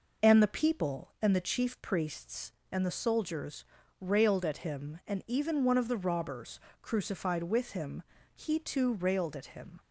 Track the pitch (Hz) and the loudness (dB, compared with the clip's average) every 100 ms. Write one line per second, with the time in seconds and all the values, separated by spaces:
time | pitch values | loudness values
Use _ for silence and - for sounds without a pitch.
0 | _ _ 220 220 214 - 311 311 147 135 | _ _ 8 8 6 4 0 2 -2 -4
1 | - _ 208 190 - - 247 - - 180 | -12 _ 2 2 0 -2 -2 -4 -2 -2
2 | 156 - - - - _ _ 185 185 - | -2 -6 -14 -12 -14 _ _ -2 -2 -2
3 | 233 226 196 160 143 - - - _ _ | 0 0 -2 -6 -6 -10 -20 -20 _ _
4 | 185 208 220 196 170 - 165 139 147 156 | 0 4 4 4 0 -4 -6 -6 -8 -10
5 | - 196 - 254 294 302 247 247 233 233 | -6 -6 -2 -2 0 2 4 2 2 -2
6 | 180 175 160 123 117 - - _ - 214 | 0 -2 -4 -8 -12 -18 -20 _ -4 -2
7 | - 196 185 175 170 226 247 185 143 147 | -2 -4 -2 -2 0 -2 -2 -6 -6 -8
8 | - - _ - - 311 - 269 254 214 | -12 -20 _ -12 -2 -2 0 0 0 2
9 | 180 190 165 151 - - 131 175 _ | 0 0 -2 -6 -12 -14 -14 -16 _